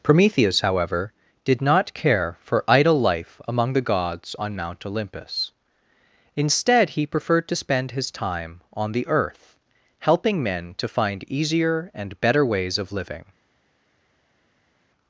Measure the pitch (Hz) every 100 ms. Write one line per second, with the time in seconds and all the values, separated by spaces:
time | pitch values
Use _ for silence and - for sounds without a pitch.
0 | - 156 208 - 104 - 98 92 85 85
1 | 101 _ _ _ - 127 139 165 208 -
2 | 156 104 85 - - 120 - 127 156 156
3 | 110 85 - - - 120 120 131 120 98
4 | 87 85 - - 104 98 85 92 101 107
5 | 107 - - - - _ _ _ _ _
6 | _ _ _ - 151 - - 240 180 -
7 | 147 156 - 165 - 151 - 131 131 123
8 | 123 - 104 85 82 85 _ 104 107 113
9 | - 147 87 - _ _ _ _ _ _
10 | - 175 226 196 113 90 87 - 120 -
11 | 104 98 - 139 156 165 165 160 160 -
12 | 101 90 117 143 135 101 92 98 92 98
13 | 90 - - _ _ _ _ _ _ _
14 | _ _ _ _ _ _ _ _ _ _